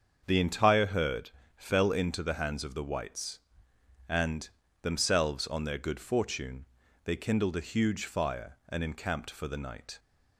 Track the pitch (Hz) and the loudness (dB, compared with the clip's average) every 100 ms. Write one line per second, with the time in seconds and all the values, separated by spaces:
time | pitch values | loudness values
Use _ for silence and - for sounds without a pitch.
0 | _ _ - 92 87 - 110 107 101 95 | _ _ 2 4 4 6 6 6 4 2
1 | 76 58 - - _ _ - 95 98 78 | 0 -2 -8 -20 _ _ 0 4 4 2
2 | 90 82 82 78 78 71 73 69 71 69 | 0 -2 -4 -2 -2 -4 -6 -6 -4 -6
3 | 53 - - - _ - _ _ _ - | -6 -10 -10 -12 _ -20 _ _ _ -20
4 | - 85 82 78 - _ _ _ 87 82 | -2 0 2 -2 -8 _ _ _ -2 0
5 | - 92 78 69 - 80 76 71 76 71 | 4 4 4 0 -4 -4 -2 -4 -4 -6
6 | - 123 104 - 65 64 - _ _ _ | 0 0 0 -6 -8 -10 -16 _ _ _
7 | - 85 - 110 101 85 - 113 110 95 | -6 -4 0 2 2 -2 -2 2 2 2
8 | - 98 76 62 57 - _ 85 80 76 | -4 -2 -2 -2 -10 -18 _ -4 -4 -4
9 | 95 80 - - 76 71 65 55 - - | -4 -4 -6 -10 -8 -6 -8 -12 -16 -18
10 | _ _ _ | _ _ _